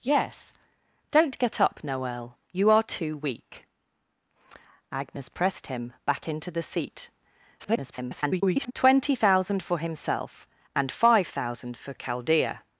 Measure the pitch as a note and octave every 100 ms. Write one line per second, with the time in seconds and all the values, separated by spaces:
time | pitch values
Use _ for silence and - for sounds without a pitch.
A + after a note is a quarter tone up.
0 | A#3 C#4+ A#2+ - - _ _ _ _ _
1 | _ D4 D#4+ - A#3+ - G3+ - D3 C3
2 | B2+ A#2+ A#2+ _ _ F3 G#3 G#3+ A3 -
3 | D#3 D3+ D3 A2+ _ - _ _ _ _
4 | _ _ _ _ _ - - _ _ C3+
5 | C#3+ - C3+ - F#3+ - - B2+ A#2+ -
6 | - C#3+ - D#3 E3+ E3 E3 F3 D3 -
7 | - _ _ _ _ _ - A3 C#3 -
8 | B2 - C#3+ F3+ F#3+ F3+ - - C4 C4+
9 | - C4+ G3+ F#3+ F#3 G3 - E3+ E3 D#3+
10 | - A#2 A2+ - - _ _ C#3+ C3+ -
11 | A#3 A3+ F3 D3+ B2 A#2+ B2 A#2 - B2+
12 | - B2 B2 D#3+ A#2+ A2+ _